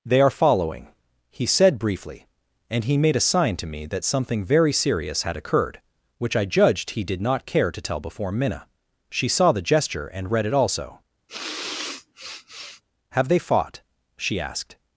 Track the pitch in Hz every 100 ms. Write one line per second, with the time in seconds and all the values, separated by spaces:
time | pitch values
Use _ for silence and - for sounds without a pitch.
0 | - 131 135 - 160 107 82 58 60 _
1 | _ _ _ - 120 - 185 120 107 90
2 | 82 67 _ _ _ _ _ 117 110 143
3 | 156 127 - 180 143 87 82 76 76 92
4 | - 135 127 113 92 147 156 131 147 92
5 | 78 76 - 78 - 147 90 - _ _
6 | _ _ 120 117 98 180 190 95 - 120
7 | 95 90 110 131 - 165 98 - - 76
8 | 80 - 98 107 135 76 - _ _ _
9 | _ - 123 - 180 104 87 151 - 78
10 | 73 95 92 113 107 139 113 - 67 -
11 | _ _ _ - - - - - - -
12 | _ - - - - - - - _ _
13 | _ 127 131 175 - 113 76 - _ _
14 | _ _ - 98 71 - - - _